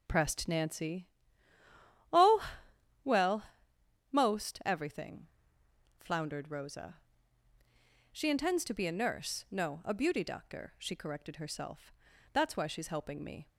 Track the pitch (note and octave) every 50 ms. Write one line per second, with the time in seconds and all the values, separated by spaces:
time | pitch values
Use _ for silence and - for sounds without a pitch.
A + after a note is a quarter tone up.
0 | _ - - E3+ D3+ C#3+ - - - - E3 D#3+ D#3 D#3 - - E3 D#3 E3+ F#3
1 | F3+ _ _ _ _ _ _ _ _ _ _ _ - - - - - - _ _
2 | _ _ - E4+ F4+ G#4 A4 G#4 - - - - - - _ _ _ _ _ _
3 | _ C4+ A#3+ G3 F3+ F#3 G#3 A3 - - _ _ _ _ _ _ _ _ _ _
4 | _ _ - C#4+ C4+ G#3+ G#3+ G#3 - - - - - G3+ F#3 D3+ D3+ D3 - -
5 | D3+ - - - D#3+ - _ _ _ _ _ _ _ _ _ _ _ _ _ _
6 | - - F3+ E3 D#3 D3+ D3 C#3+ C#3+ D3+ D3+ C#3+ C#3 D3 - - - - F3 -
7 | _ _ _ _ _ _ _ _ _ _ _ _ _ _ _ _ _ _ _ _
8 | _ _ - - - D#4 D4 C#4 D4 F4+ F#4 E4+ - - G#3+ - F#3+ E3 E3 F#3+
9 | A#3+ A3 - - - - - - - _ F#3+ G3 F3 D3+ C#3+ D#3+ - - G#3+ G3
10 | C4 F4 - A#3 E3 - - - - _ - - - - - _ - - F3+ -
11 | - D#3 D3 D3 - - - D#3 D#3+ D3 - - D3 - - - - - - _
12 | _ - - - - - _ - D#4 D4+ - - D#3 D3+ - - D#3+ - D#3+ D3+
13 | - - C#3+ D3 D3 - - - D3 _ _